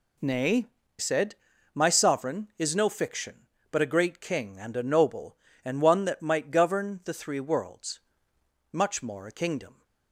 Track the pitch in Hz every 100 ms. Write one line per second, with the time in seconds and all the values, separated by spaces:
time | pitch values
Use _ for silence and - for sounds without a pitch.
0 | _ _ 139 127 143 240 214 _ _ -
1 | - 135 208 - _ _ _ 147 160 -
2 | 208 139 127 175 208 - 156 170 208 -
3 | 147 - - - _ _ _ 151 147 156
4 | 180 - - 170 104 95 110 120 123 156
5 | 143 101 76 _ _ _ 131 139 156 185
6 | 190 - 156 160 151 165 170 196 202 190
7 | 175 160 - 139 135 151 90 - - -
8 | _ _ _ _ _ _ _ 160 196 -
9 | 123 98 101 - 170 139 95 - _ _
10 | _